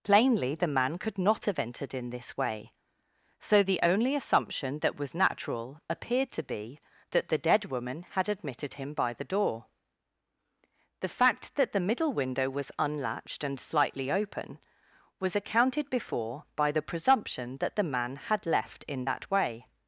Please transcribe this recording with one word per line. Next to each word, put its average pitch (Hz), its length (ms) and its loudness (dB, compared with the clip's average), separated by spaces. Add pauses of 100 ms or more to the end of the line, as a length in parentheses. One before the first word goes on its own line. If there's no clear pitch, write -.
Plainly 202 520 4
the 170 120 0
man 139 300 0
could - 200 -4
not 196 280 2
have 196 140 0
entered 123 340 -6
in 123 160 -4
this 123 260 -8
way, 113 360 -4 (680)
so 208 220 4
the 190 220 2
only 220 320 2
assumption 139 640 -2
that 139 180 -2
was 143 160 -6
natural 143 680 -2 (100)
appeared 254 420 -2
to - 120 -4
be 117 360 -8 (320)
that - 180 0
the 156 80 2
dead 170 280 4
woman 135 460 -4
had 190 160 0
admitted 156 480 -4
him 139 180 -6
by 123 200 0
the 127 100 -8
door. 117 420 0 (1400)
The 185 140 -4
fact - 400 2
that 254 160 2
the 180 140 0
middle 247 280 0
window 131 360 0
was 135 300 -4
unlatched 147 640 -2
and 139 160 -2
slightly 139 520 0
open 190 480 -4 (600)
was 185 160 0
accounted 247 540 2
before 131 560 -4 (100)
by 147 160 2
the 151 100 2
presumption 160 760 0
that - 180 -2
the 208 80 2
man 131 320 -2
had - 320 -2
left 147 400 0
in 131 180 -4
that 127 260 -4
way. 127 380 0 (200)